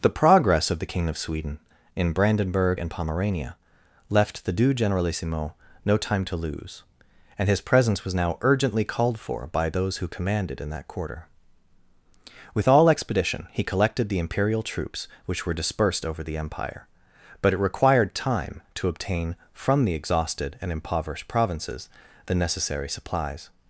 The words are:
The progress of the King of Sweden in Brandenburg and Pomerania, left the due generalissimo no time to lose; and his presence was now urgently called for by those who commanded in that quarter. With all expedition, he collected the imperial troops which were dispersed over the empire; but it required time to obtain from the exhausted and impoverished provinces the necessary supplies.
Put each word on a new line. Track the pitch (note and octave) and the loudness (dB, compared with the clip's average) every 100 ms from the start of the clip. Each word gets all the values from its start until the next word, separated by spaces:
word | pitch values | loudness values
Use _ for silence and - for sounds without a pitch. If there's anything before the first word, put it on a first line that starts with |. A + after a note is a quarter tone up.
The | A2+ | 2
progress | - D#3 F#3+ A2+ D#2+ - | 4 6 6 6 4 2
of | E2 | -4
the | |
King | - F2+ E2 | -2 -2 -2
of | D2+ | -4
Sweden | - D#2+ D2+ D2 _ _ _ - | -6 -4 -6 -10 _ _ _ -2
in | E2+ | 0
Brandenburg | D#2+ G#2 G#2+ F#2+ F#2+ F#2 F2+ | 4 4 4 2 2 2 0
and | F2 | -4
Pomerania, | - D#2+ D#2+ G#2 F2+ B1+ - _ _ _ _ _ | -4 -4 -2 -2 -2 -6 -12 _ _ _ _ _
left | G#2 G#2 - | 2 2 -2
the | - | -4
due | F2+ B2+ | 2 2
generalissimo | C3 G#2+ F#2+ F2 E2 E2 D#2+ D#2 - - - G2+ | 2 0 2 0 -2 -4 -4 -4 -8 -20 -6 0
no | G#2+ | 0
time | - G2+ F#2 | 2 -2 -2
to | E2+ | -4
lose; | D#2+ D2 - - _ _ _ _ _ - | -6 -8 -12 -18 _ _ _ _ _ -2
and | G2+ | 0
his | G2 | 0
presence | - C3 A#2 G2 | 4 4 4 0
was | F#2 | -2
now | F2+ F2 - | 0 0 0
urgently | B2+ C3+ C3+ A2 | 2 2 2 0
called | G#2 - A#2+ A2+ | -2 0 0 -2
for | - A#1 B1+ | -6 -8 -4
by | D#2+ E2 | -2 0
those | F2 F#2+ - | 0 -2 -4
who | F2 | -8
commanded | - F#2 G#2+ F#2+ C2+ | -4 -2 -2 -4 -6
in | D2 | -8
that | D2+ - | -8 -10
quarter. | - D#2+ A1 - - _ _ _ _ _ _ _ _ - - - | -10 -8 -10 -16 -20 _ _ _ _ _ _ _ _ -20 -20 -6
With | A2 A#2 | 0 6
all | C#3 E3 | 8 6
expedition, | D3+ - G2 F2 - F2+ | 4 0 0 0 -6 -8
he | - | -6
collected | - F#2+ G#2+ - G#2 | -2 2 2 0 -2
the | F#2+ | -2
imperial | F2 - G#2 A2 | -2 0 0 0
troops | G#2+ - - - - - | -4 -6 -6 -8 -14 -14
which | - F2+ - | -6 -6 -4
were | |
dispersed | E2 - - G#2 - | -4 -4 0 0 0
over | D#2+ D#2+ | -6 -6
the | D#2 D#2 | -6 -6
empire; | D#2 - - - - _ _ _ - - | -6 -6 -8 -10 -20 _ _ _ -20 0
but | G2 | 2
it | F#2 | 2
required | F#2+ - C3 C3 G2 | 0 4 4 6 2
time | - C3+ A2 C#2 - _ | -2 -2 -2 -4 -12 _
to | - F#2 | -4 -2
obtain | D#2+ - F2 E2 E2 _ | -2 -4 -2 -2 -6 _
from | - - C#3+ A2 | -4 2 4 2
the | |
exhausted | D#2+ - E2+ D#2+ - C#2+ - | 0 0 0 0 -4 -6 -6
and | F#2 | -6
impoverished | D#2+ - E2 D#2 D2 - | -6 -2 -4 -2 -8 -4
provinces | A#2 A2 D#2 - B1 - - - - - | 0 0 -2 -8 -10 -12 -20 -20 -20 -2
the | |
necessary | F2+ F2 - - D2 C#2 | 0 0 -2 -4 -4 -4
supplies. | - - F2 D2 C#2+ - _ | -8 -6 -4 -4 -8 -14 _